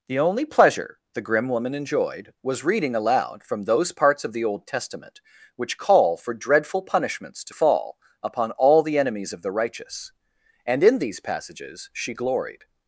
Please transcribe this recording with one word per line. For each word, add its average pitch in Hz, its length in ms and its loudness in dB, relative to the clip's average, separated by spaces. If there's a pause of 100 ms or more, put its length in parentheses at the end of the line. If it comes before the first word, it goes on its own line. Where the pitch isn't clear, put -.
The 131 120 -2
only 190 260 0
pleasure 165 540 4 (140)
the 120 80 -6
grim 110 280 0
woman 123 240 -2
enjoyed 139 600 -4 (100)
was 127 200 -4
reading 156 320 0
aloud 117 480 0
from 107 200 -6
those 120 280 2
parts 143 320 2
of 110 100 -8
the 113 100 -4
Old 104 220 -4
Testament - 560 -10 (340)
which - 220 -6
call 101 400 4
for - 160 -8
dreadful 147 480 0
punishments 131 640 -4
to - 80 -20
fall 110 460 0 (260)
upon 113 300 -4
all 147 300 6
the 151 160 -2
enemies 107 340 -4
of 87 100 -14
the 98 80 -4
righteous, - 640 -6 (520)
and 131 180 0
in 240 160 6
these 117 220 -6
passages 78 720 -10
she - 200 -8
gloried. 113 520 -6 (240)